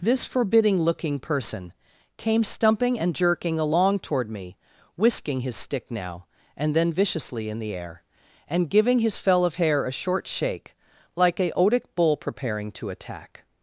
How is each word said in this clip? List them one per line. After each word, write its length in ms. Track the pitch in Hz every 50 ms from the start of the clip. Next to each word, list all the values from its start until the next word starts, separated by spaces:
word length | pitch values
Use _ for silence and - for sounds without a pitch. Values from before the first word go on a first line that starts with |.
| 170
This 220 | 214 262 254 -
forbidding 560 | - - 262 240 190 220 226 208 214 196 180
looking 380 | 160 165 165 - - 151 143 139
person 540 | - - 151 139 123 - - 98 90 85 - _ _ _ _ _ _ _ _
came 260 | - - 226 220 226 220
stumping 560 | - - - - 220 220 - 247 247 254 -
and 140 | 165 180 151
jerking 460 | - 180 175 175 - - 170 160 160
along 400 | 156 151 151 170 185 196 202 196
toward 320 | - - 156 131 120 107
me, 260 | 110 101 92 90 90 _ _ _ _ _ _ _ _
whisking 440 | - 202 240 - - - - 135 131
his 140 | 123 131 113
stick 360 | - - - 147 123 _ _
now 340 | 120 107 92 90 87 87 - _ _ _ _ _ _
and 180 | - 147 156 147
then 160 | 160 170 170
viciously 580 | 156 170 202 - - - - - 127 117 110 107
in 100 | 107 113
the 160 | 110 107 98
air, 260 | 90 87 85 82 - _ _ _ _ _ _ _ _ _
and 220 | _ - 180 175 143
giving 280 | 185 208 208 240 254
his 220 | 247 220 226 202 -
fell 260 | - 196 185 180 180
of 120 | 175 -
hair 300 | - 175 156 151 143 110
a 80 | 127
short 360 | 131 - - 185 180 185 - -
shake, 480 | - - 156 120 95 87 _ - _ _ _ _ _ _ _ _ _
like 240 | 175 180 180 - -
a 100 | 185 170
otic 460 | - - 180 208 226 247 - _ _
bull 200 | - 170 160 151
preparing 540 | - - 143 120 - 135 120 107 104 104 107
to 180 | - - 117 101
attack. 540 | 92 _ - - 101 80 73 _ _ - _ _ _ _